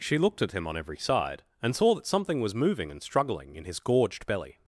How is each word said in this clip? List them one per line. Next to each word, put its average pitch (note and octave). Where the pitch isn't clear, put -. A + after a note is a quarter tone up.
She -
looked F#3
at F#2
him F2
on D#2+
every D2+
side C#2+
and A#2+
saw A3+
that D#3
something F#3
was G#2
moving B2
and D2
struggling E2
in D#2+
his F2
gorged B2
belly. F2+